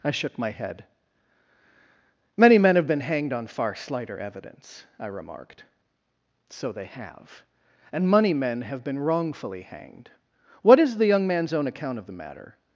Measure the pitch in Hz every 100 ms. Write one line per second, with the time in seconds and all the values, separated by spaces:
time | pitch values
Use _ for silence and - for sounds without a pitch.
0 | 147 143 147 - 113 - 101 - - _
1 | _ _ _ _ _ _ _ _ _ _
2 | _ _ _ - 233 220 196 180 151 147
3 | 139 156 147 123 113 - 113 95 - 127
4 | 113 101 101 101 - - - - - _
5 | 107 98 80 69 65 - - _ _ _
6 | _ _ _ _ _ - 131 104 95 131
7 | 98 - - - _ _ _ _ _ 151
8 | 180 208 214 147 131 120 113 135 131 139
9 | 147 165 165 147 110 92 92 76 - -
10 | - _ _ _ _ _ 202 262 302 220
11 | 214 202 190 175 165 160 139 - 147 120
12 | 98 90 76 67 - _ _